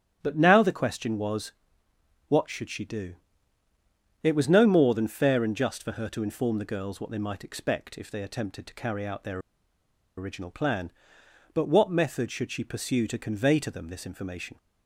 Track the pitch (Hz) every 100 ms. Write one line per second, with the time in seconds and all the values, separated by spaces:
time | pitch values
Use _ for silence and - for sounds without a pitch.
0 | _ _ 147 151 170 208 190 175 123 -
1 | 117 107 104 107 - _ _ _ _ _
2 | _ _ _ 147 - - 113 - 104 113
3 | 92 87 _ _ _ _ _ _ _ _
4 | _ _ 156 151 135 185 233 180 131 113
5 | 107 - 139 131 110 104 120 - - 110
6 | 110 - 104 - 123 110 104 101 98 95
7 | 107 110 101 98 - - - 110 - -
8 | - 107 98 - 101 - 92 - 120 101
9 | 101 98 104 95 - _ _ _ _ _
10 | _ - 95 - 90 - 147 104 87 _
11 | _ - _ _ _ - 143 175 196 170
12 | 160 - 117 - 135 - 117 120 - 127
13 | 110 120 - 104 131 151 120 92 82 90
14 | 92 87 95 90 - - _ _